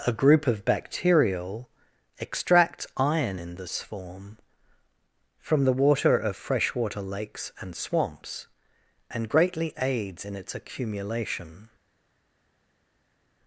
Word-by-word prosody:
A - - +5
group 145 +5 +6
of 105 -5 0
bacterial) 115 - +1 0.5
extract 175 -1 +3
iron 135 -7 +1
in 85 0 -9
this 90 -2 -5
form 100 +1 -12 1.0
from 145 -4 +1
the 130 - +5
water 140 +2 +5
of - - -2
freshwater 105 -4 -1
lakes 100 +2 -7
and - - -9
swamps, - - -3 0.6
and 115 -2 -4
greatly 160 +3 +2
aids 110 -10 -2
in 100 0 -7
its 95 -1 -8
accumulation. 105 -4 -6
110 Hz, 105 wpm, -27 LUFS, 100-140 Hz, 1.0 s, group